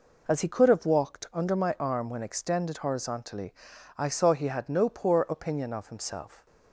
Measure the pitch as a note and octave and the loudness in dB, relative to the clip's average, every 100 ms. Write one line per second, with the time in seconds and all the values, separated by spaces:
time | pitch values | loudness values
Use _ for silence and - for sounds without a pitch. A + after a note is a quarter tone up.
0 | _ _ - D#3 F3 - B3+ F#3+ E3 D#3 | _ _ -2 0 0 4 6 6 4 2
1 | C#3 - - E3+ F3+ F#3+ F3+ - C#3 B2 | 2 -8 -8 -4 -2 0 0 0 -2 -2
2 | A#2 A#2+ A2 - - F3 F3 D3+ C#3+ C3 | -4 -6 -6 -6 -2 -2 -2 -4 -4 -2
3 | B2+ A#2+ - G#2 F#2 _ - - - - | -4 -8 -6 -8 -8 _ -20 -20 -18 -6
4 | C#3+ - F3 D3 C#3+ C3 A#2 D3+ A3+ - | -4 2 4 4 0 -4 -2 0 0 0
5 | F#3+ E3+ - D#3+ - D3+ B2 A2+ - A2 | 2 2 2 -4 -4 -4 -4 -6 -8 -12
6 | - F#2+ - - _ _ _ | -10 -10 -12 -18 _ _ _